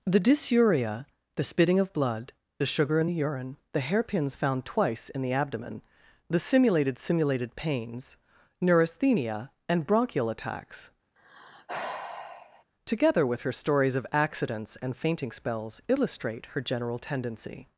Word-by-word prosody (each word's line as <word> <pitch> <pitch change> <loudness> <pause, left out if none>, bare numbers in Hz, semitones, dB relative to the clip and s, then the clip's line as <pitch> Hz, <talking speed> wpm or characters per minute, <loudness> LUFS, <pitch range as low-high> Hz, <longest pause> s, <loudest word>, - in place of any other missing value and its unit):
The 195 +2 +5
dysuria, 215 - +4 0.3
the 155 - -1
spitting 175 +5 +4
of 195 0 +1
blood, 120 -4 -2 0.2
the 140 - 0
sugar 155 +3 +2
in 160 +1 +2
the 175 - -1
urine, 140 -3 -3
the 155 - 0
hairpins 170 - 0
found 135 -3 -1
twice 115 0 -1
in 135 -2 -5
the 125 0 -1
abdomen, 135 -4 -3 0.5
the 170 - +3
simulated 170 - +4
simulated 135 -8 0
pains, 125 -5 -5 0.5
neurasthenia, 165 - +3 0.2
and 170 -3 +1
bronchial 220 - +2
attacks, - - -9 1.9
together 305 - +4
with 120 -1 -2
her 130 - -3
stories 135 -2 +2
of 135 - -2
accidents 140 -8 -1
and 130 -1 -5
fainting 160 -7 -2
spells 110 -2 -6
illustrate 235 - -1
her 145 - -5
general 120 -1 -3
tendency. 125 -6 -7
140 Hz, 130 wpm, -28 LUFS, 125-175 Hz, 1.9 s, The